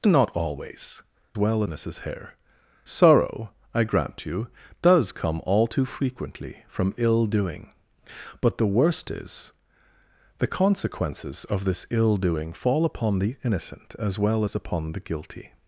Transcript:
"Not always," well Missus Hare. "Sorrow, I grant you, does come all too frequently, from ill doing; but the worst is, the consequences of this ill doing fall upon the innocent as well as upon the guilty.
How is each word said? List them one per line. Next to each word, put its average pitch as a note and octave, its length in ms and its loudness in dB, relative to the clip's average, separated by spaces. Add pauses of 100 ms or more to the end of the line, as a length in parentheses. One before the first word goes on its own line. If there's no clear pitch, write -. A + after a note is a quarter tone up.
"Not D#3 320 4
always," - 680 -6 (320)
well G#2+ 320 2
Missus D#2+ 320 -8
Hare. - 380 -10 (480)
"Sorrow, C3+ 640 4 (240)
I A#2 80 2
grant - 420 0
you, F#2 220 -4 (340)
does F3 300 4
come - 340 -2
all G#2+ 220 4
too C3+ 180 0
frequently, - 840 -6
from F#2+ 280 0
ill A#2 300 2
doing; G2+ 460 -2 (680)
but A#2 160 2
the A2 100 2
worst B2 440 2
is, - 400 -8 (840)
the C3 100 0
consequences - 960 0
of G2 220 -2
this F#2+ 260 -2
ill A2+ 240 2
doing E2 380 0
fall D3 320 0
upon G#2+ 340 -2
the G#2 240 0
innocent - 560 -4
as G2 180 -2
well G#2+ 280 2
as G#2 120 -2
upon D#2+ 380 -4
the F#2+ 80 -6
guilty. - 520 -10 (140)